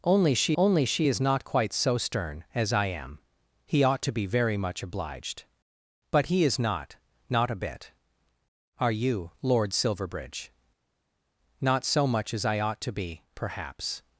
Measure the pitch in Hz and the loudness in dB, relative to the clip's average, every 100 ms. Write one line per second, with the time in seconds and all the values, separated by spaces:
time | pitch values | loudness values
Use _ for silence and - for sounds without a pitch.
0 | 175 202 170 127 - 160 202 180 127 - | 4 4 6 4 2 4 4 4 2 2
1 | 151 117 135 135 - 135 110 - 139 123 | 2 2 0 0 0 0 0 0 0 0
2 | - 113 82 76 - 120 107 107 101 82 | -2 -4 -4 -8 -6 -2 0 0 0 -4
3 | 67 73 _ _ _ _ _ 151 131 135 | -10 -16 _ _ _ _ _ 2 4 2
4 | - 110 95 120 117 104 92 - 92 95 | -2 -2 0 0 2 0 -2 -4 -6 -6
5 | 78 65 - - - _ _ _ _ _ | -6 -8 -12 -14 -16 _ _ _ _ _
6 | _ 151 139 180 151 - 113 87 67 - | _ 0 2 2 2 2 -2 -2 -8 -18
7 | _ _ _ 120 123 104 87 64 - _ | _ _ _ 0 0 -2 -6 -8 -18 _
8 | _ _ _ _ _ _ _ _ 120 110 | _ _ _ _ _ _ _ _ -2 0
9 | 127 110 85 _ 131 120 104 - 120 98 | 0 -2 -6 _ 0 2 2 0 -2 -2
10 | 90 87 69 - - _ _ _ _ _ | -6 -8 -10 -12 -14 _ _ _ _ _
11 | _ _ _ _ _ _ 135 131 - 151 | _ _ _ _ _ _ 0 0 2 2
12 | 139 117 - 110 110 107 107 110 - 104 | 2 2 -2 -2 0 0 -2 -2 -6 -6
13 | 87 82 _ - 107 - 76 - - - | -6 -8 _ -8 -8 -6 -10 -8 -8 -8
14 | _ | _